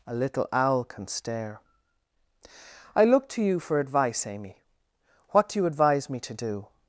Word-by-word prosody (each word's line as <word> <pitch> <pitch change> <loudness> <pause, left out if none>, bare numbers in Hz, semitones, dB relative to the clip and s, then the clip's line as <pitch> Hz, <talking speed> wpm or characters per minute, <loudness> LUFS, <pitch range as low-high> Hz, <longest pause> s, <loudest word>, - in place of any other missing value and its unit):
A 120 - -10
little 130 +3 -2
owl 130 0 +2
can 100 -5 -14
stare. 110 +1 -7 1.3
I 210 - +8
look 265 +3 +4
to 230 - -3
you 190 -3 +1
for 155 -2 -2
advice, 135 -5 0
Amy. 100 -2 -12 0.7
What 205 +1 +5
do 210 - -3
you 180 - +2
advise 150 -4 +2
me 130 - -5
to 120 -1 -10
do? 110 -3 -7
130 Hz, 165 wpm, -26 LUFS, 115-165 Hz, 1.3 s, I